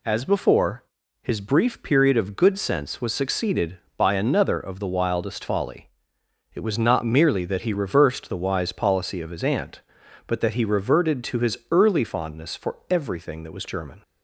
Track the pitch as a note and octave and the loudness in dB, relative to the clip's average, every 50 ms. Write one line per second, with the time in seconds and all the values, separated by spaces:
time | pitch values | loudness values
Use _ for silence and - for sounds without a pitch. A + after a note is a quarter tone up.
0 | _ A#2 G#2+ A#2 C3 E3 G3 F#3+ - G#3+ D3+ G#2 F2+ E2+ A2 - _ _ _ _ | _ 0 0 0 2 0 0 2 4 4 6 6 4 2 -2 -6 _ _ _ _
1 | _ _ _ _ _ - A2+ G#2 G2 G#2 C3+ D#3 A3 B3 - - - - D3 C#3 | _ _ _ _ _ -4 -2 -2 0 2 2 2 2 2 -4 -8 -2 2 4 6
2 | C3+ C3+ C3 A#2+ F#2+ G2 G2 - E3+ G3 G3 G3 - - G2+ D#2 D2 - - - | 6 6 4 4 2 0 0 4 4 4 4 2 -4 -2 -2 -2 -4 -6 -8 -6
3 | B2 A2+ - - C#3 B2+ - - A#3 G#3+ E3+ G#2 F2 D#2+ F#2 - _ _ _ - | -6 -6 -2 -4 -4 -4 -2 -2 -2 0 0 0 0 -2 -4 -14 _ _ _ 0
4 | G#2 F#2+ G2+ G2 G2+ A#2 D#3 G3+ F#3+ B2+ F#2 D#2 - G2 F#2 F#2+ G2+ F#2 F2+ F2+ | 0 2 2 2 0 2 2 2 2 2 0 -2 -4 -8 -8 -6 -4 -2 0 0
5 | F#2 F2+ F2+ F2+ F2+ G2+ - - - - A2 F2 C#2+ B1 - A#1+ - _ _ _ | 0 0 0 -2 -2 -6 -10 -10 -6 -2 -2 -2 -2 -4 -8 -14 -18 _ _ _
6 | _ _ _ _ _ _ _ _ _ _ _ - - A2 G#2 A2 A2+ A#2+ B2 - | _ _ _ _ _ _ _ _ _ _ _ -6 -6 -4 -2 0 2 2 2 2
7 | - A#2 A#2+ C#3 E3+ D#3 A2 F#2+ F2+ F2+ G2 F#2 - A2+ G2+ G2+ G2+ F#2 - C#3 | 2 2 2 4 4 4 2 0 -2 -2 -4 -4 -2 -2 -2 -2 -4 2 4 4
8 | D3 C3 B2 - - - G#2+ F2 F2 F#2+ F#2+ F#2 F2+ F2 - - - G#2 F#2+ F#2 | 4 4 2 -4 -8 -8 -6 -2 -2 0 0 0 -2 -4 -4 0 0 2 2 0
9 | F2+ - - F2+ D#2+ D#2+ E2+ E2+ A#2 C#3+ D3 F#2+ C2+ B1 - - _ _ _ _ | -2 -4 -6 -6 -6 -8 -8 -4 -2 -2 -2 -2 -6 -8 -14 -20 _ _ _ _
10 | _ - - - _ - A#2 - - A2 G2 B2 A2+ G2+ G#2 G2+ G2 A2+ C#3+ E3+ | _ -20 -20 -20 _ -6 -4 -2 0 -2 0 0 0 0 0 -2 2 2 2 2
11 | E3+ D#3+ D3 B2+ A#2 - - A#2 A#2+ A#2 G#2 - _ _ E3 F3 G#3 A3 F#3+ D3+ | 2 0 -2 -2 -4 -6 -2 0 0 -2 -2 -6 _ _ 2 4 4 4 2 0
12 | A#2 - - F2+ D#2+ D#2 D2+ D#2 D#2+ - - - - - - _ _ _ F3+ E3+ | -2 -2 -4 -6 -6 -6 -8 -10 -12 -12 -12 -8 -8 -8 -8 _ _ _ -2 -2
13 | C#3+ B2+ F#2 E2 - - D#2+ D#2+ D#2+ D#2+ E2+ F#2+ - - - F2 D#2+ C#2+ - G#2 | 0 -4 -6 -6 -6 -10 -10 -10 -10 -10 -10 -12 -10 -6 -6 -6 -6 -8 -14 -18
14 | _ _ _ _ | _ _ _ _